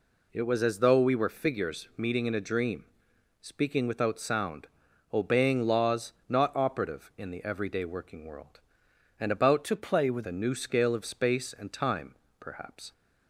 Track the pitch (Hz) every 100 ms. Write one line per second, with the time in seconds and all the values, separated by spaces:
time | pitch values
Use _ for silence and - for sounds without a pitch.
0 | _ _ _ - 117 120 117 101 123 131
1 | 127 123 107 - 160 113 87 76 - -
2 | 117 120 120 113 98 113 120 92 _ _
3 | _ _ _ _ - - 143 143 123 113
4 | 117 110 - 113 92 76 - _ _ _
5 | _ 113 98 120 135 131 113 113 117 117
6 | - _ _ 127 143 139 135 - 85 71
7 | - - 95 87 104 98 98 92 85 90
8 | - 80 78 73 71 - _ _ _ _
9 | _ _ 110 104 131 147 - 220 - 180
10 | 135 120 104 90 117 135 - 123 120 117
11 | - - 123 127 - - 101 - 135 95
12 | 67 _ _ _ - - - - - _
13 | _ _